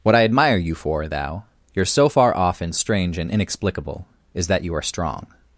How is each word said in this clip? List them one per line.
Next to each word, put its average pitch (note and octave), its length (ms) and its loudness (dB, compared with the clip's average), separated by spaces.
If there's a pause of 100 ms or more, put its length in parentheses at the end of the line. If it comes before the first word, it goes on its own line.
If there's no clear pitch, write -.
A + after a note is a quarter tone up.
What A2 120 6
I A#2 80 6
admire B2 340 4
you E2 160 -2
for, D#2 340 -4
thou D2+ 360 -6 (300)
you're F#2+ 120 0
so C#3+ 240 2
far C3 300 4
off F2+ 240 0
and E2+ 140 -6
strange F2+ 440 -2
and E2+ 120 -6
inexplicable, F#2 760 -4 (260)
is F2 140 -4
that F#2 180 0
you E2 100 -4
are D2 80 -2
strong. - 440 -6 (300)